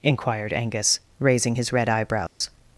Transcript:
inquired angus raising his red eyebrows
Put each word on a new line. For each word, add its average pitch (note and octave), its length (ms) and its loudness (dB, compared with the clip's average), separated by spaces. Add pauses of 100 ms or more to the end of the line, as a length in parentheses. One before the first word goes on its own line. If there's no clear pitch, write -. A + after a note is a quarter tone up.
inquired A2+ 480 0
angus A2 480 -2 (200)
raising B2+ 380 2
his A#2+ 180 -4
red A#2+ 160 2
eyebrows A2 600 -2 (280)